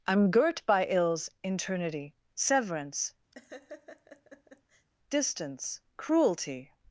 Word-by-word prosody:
I'm 195 0 +5
girt 330 - +4
by 195 -3 +4
ills 170 -3 +1
eternity 170 -5 -4 0.2
Severance, 170 - 0 2.0
distance, 180 - -2 0.2
cruelty! 155 - 0
180 Hz, 70 wpm, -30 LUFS, 155-225 Hz, 2.0 s, I'm